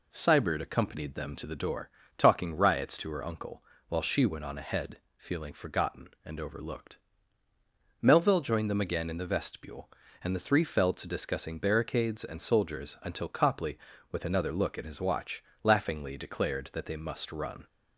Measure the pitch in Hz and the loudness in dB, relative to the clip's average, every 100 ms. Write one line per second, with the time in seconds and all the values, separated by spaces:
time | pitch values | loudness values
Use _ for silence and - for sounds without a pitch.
0 | _ - - 151 98 78 78 - 107 - | _ 0 4 4 4 -2 0 0 0 -2
1 | 73 69 69 76 76 76 90 78 - _ | -6 -6 -6 -6 -6 -4 -2 -4 -8 _
2 | _ - 131 - 85 80 98 69 69 - | _ 6 6 6 -4 4 4 4 -2 -6
3 | 80 73 67 82 - - _ _ _ 82 | -6 -4 -6 -6 -10 -12 _ _ _ -2
4 | - - 120 78 73 73 - 87 73 - | 0 2 2 2 -6 -8 -4 -4 -4 -12
5 | _ _ - 85 73 - 76 95 80 - | _ _ -6 -6 -6 -10 -4 0 0 -2
6 | - _ - 78 76 - 78 - - - | -20 _ -10 -6 -6 -6 -8 -8 -12 -20
7 | _ _ _ _ _ _ _ _ _ _ | _ _ _ _ _ _ _ _ _ _
8 | 117 165 185 185 135 110 107 101 92 85 | 6 8 6 2 2 0 2 0 0 0
9 | 82 82 90 90 - - - - - - | -2 -4 0 0 -2 -8 -12 -12 -14 -20
10 | - - 95 92 - 143 165 - 92 - | -20 -6 -2 -2 2 2 4 4 4 2
11 | 87 87 - 82 - 80 98 110 117 123 | -4 -6 -2 -4 -4 -2 2 2 2 0
12 | 117 107 - 80 - 113 85 71 69 - | 0 -4 -8 -6 2 2 2 -4 -8 -8
13 | - - 85 - 143 - 80 - - - | -8 -4 -6 2 0 2 -6 -6 -16 -20
14 | _ 87 87 92 76 82 90 - 76 - | _ -6 0 0 0 0 -2 -2 -10 -4
15 | 92 76 - - _ _ 107 104 - 78 | -2 -2 -4 -12 _ _ 4 4 4 -6
16 | 71 67 - - 90 67 71 82 - 78 | -6 -8 -10 -2 0 0 -4 -8 -4 -6
17 | 80 - - 78 71 - - _ _ | -4 -4 -6 -4 -6 -8 -16 _ _